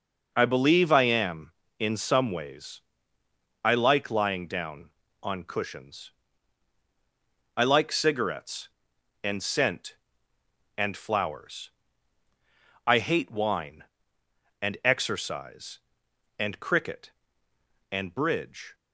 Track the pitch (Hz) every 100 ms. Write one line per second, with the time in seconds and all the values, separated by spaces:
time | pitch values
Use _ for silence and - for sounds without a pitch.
0 | _ _ _ 123 120 127 139 175 170 147
1 | 123 117 95 82 78 _ _ _ 110 110
2 | - 135 127 87 71 69 - - _ _
3 | _ _ _ _ _ _ 110 120 120 147
4 | - 110 104 95 85 95 80 73 78 _
5 | _ _ 98 95 85 110 92 76 67 -
6 | - _ _ _ _ _ _ _ _ _
7 | _ _ _ _ _ - 123 147 156 -
8 | 156 123 101 71 - - - _ _ _
9 | _ _ 101 101 - - 127 87 - -
10 | _ _ _ _ _ _ _ - 104 92
11 | - 104 85 71 - - - _ _ _
12 | _ _ _ _ _ _ _ _ - 120
13 | 98 170 170 110 107 92 73 76 - _
14 | _ _ _ _ _ _ 101 98 123 131
15 | - 101 - 73 65 - - - _ _
16 | _ _ _ - 104 95 - 170 - -
17 | - _ _ _ _ _ _ _ _ 98
18 | 95 104 160 113 69 - - - _